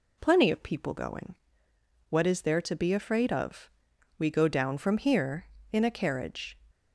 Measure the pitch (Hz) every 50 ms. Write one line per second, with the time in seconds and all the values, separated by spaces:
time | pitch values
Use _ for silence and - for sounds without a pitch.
0 | _ _ _ _ - 302 339 370 277 165 - - - - 175 139 - - - -
1 | 62 58 - - - - 185 _ _ _ _ _ _ _ _ _ _ _ _ _
2 | _ _ 156 160 165 180 185 - - 156 156 170 170 - 175 156 175 175 190 202
3 | - - 220 226 247 247 - 131 67 65 - - - _ _ _ _ _ _ _
4 | _ _ _ _ 160 156 - 156 160 160 143 139 131 135 135 143 - 196 208 220
5 | - 285 277 196 131 135 139 170 - - - - - - - 214 226 233 226 -
6 | 196 156 135 127 - 78 - - - - - _ - - _ _ _ _